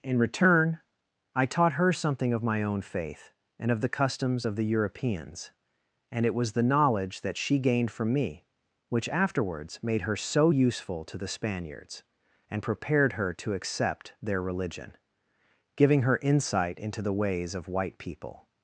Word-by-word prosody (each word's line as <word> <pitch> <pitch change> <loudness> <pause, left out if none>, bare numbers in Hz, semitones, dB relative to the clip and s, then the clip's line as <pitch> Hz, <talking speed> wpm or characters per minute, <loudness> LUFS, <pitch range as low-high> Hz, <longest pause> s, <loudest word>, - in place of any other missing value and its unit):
In 130 -2 -1
return 165 +6 +5 0.6
I 130 0 +4
taught 170 +5 +3
her 180 +6 +4
something 140 -7 -1
of 115 - -1
my 110 -2 0
own 105 -1 -2
faith, - - -8 0.3
and 115 - -2
of 120 -3 +1
the 130 - -1
customs 130 -3 0
of 105 -3 -2
the 110 -1 -1
Europeans, 110 -3 -3 0.6
and 115 0 -1
it 115 - +2
was 120 -2 -1
the 120 -1 +2
knowledge 120 -8 +3
that - - -5
she 140 0 +1
gained 120 -4 +2
from 115 +2 -2
me 130 - -2 0.4
which 115 -1 -1
afterwards 95 - -1
made 110 -2 0
her 105 -1 -1
so 155 +9 +3
useful 125 - +2
to - - -12
the - - -7
Spaniards, 90 -9 -7 0.4
and 105 0 -5
prepared 135 +5 +2
her 95 -4 -2
to - - -5
accept - - -3
their 100 -4 -2
religion, 90 -2 -6 0.8
giving 145 -1 +6
her 125 -1 +3
insight 140 -11 +1
into 105 +1 -6
the 100 -1 -2
ways 95 -3 -2
of 90 -2 -8
white 95 -1 -3
people. - - -12
115 Hz, 165 wpm, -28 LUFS, 100-135 Hz, 0.8 s, giving